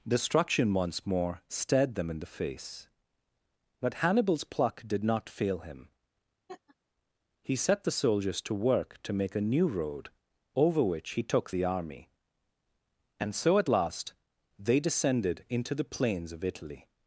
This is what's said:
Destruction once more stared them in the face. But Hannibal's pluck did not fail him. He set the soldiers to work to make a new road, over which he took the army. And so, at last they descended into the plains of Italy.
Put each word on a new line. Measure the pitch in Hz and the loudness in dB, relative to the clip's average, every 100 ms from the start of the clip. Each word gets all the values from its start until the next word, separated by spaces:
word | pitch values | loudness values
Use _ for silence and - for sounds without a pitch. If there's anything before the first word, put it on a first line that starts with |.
| - | 2
Destruction | 120 - 156 170 - 117 | 0 4 2 2 2 2
once | 95 90 - | 2 0 -4
more | - 92 87 87 _ | -2 0 0 -4 _
stared | - - 131 135 | -8 0 2 2
them | 101 82 | -2 -4
in | 80 | -6
the | |
face. | 82 - 78 65 - - - _ _ _ _ _ _ _ _ _ | -10 -6 -6 -6 -14 -18 -20 _ _ _ _ _ _ _ _ _
But | 123 113 | -4 0
Hannibal's | 170 214 196 156 | 2 4 2 0
pluck | - - 120 - 107 | -2 0 0 0 -4
did | 101 | 0
not | 110 113 - | 0 0 -4
fail | - 101 90 | -4 -2 -2
him. | 80 67 64 _ _ _ _ _ _ 370 _ _ _ _ _ _ _ _ | -8 -14 -18 _ _ _ _ _ _ -18 _ _ _ _ _ _ _ _
He | - | -4
set | 131 - 202 | -2 2 2
the | - | 0
soldiers | - 127 104 98 90 | 0 2 2 0 -4
to | - | -4
work | 101 117 113 80 - | 0 4 2 0 -10
to | - | -4
make | 98 98 107 | -2 0 0
a | |
new | 104 135 180 | 0 2 2
road, | 98 76 73 - _ _ _ _ - | 0 -4 -6 -12 _ _ _ _ 2
over | 160 156 | 2 4
which | 107 82 - | 0 0 -4
he | - | -6
took | 113 131 - | 0 0 0
the | 90 | -2
army. | 90 92 82 67 - _ _ _ _ _ _ _ _ _ _ _ | 0 0 -4 -12 -18 _ _ _ _ _ _ _ _ _ _ _
And | 107 | -6
so, | - 165 196 | 0 4 4
at | 170 | 4
last | 104 82 - - _ _ _ _ - | 2 2 -4 -14 _ _ _ _ -4
they | 104 135 | 2 2
descended | 160 - 143 127 95 82 - | 2 0 0 2 0 -2 -4
into | 120 120 | -4 -2
the | 139 | -4
plains | 147 - 123 92 82 | -6 -2 0 0 -6
of | 82 | -4
Italy. | 92 - 76 71 _ _ | -4 -4 -12 -14 _ _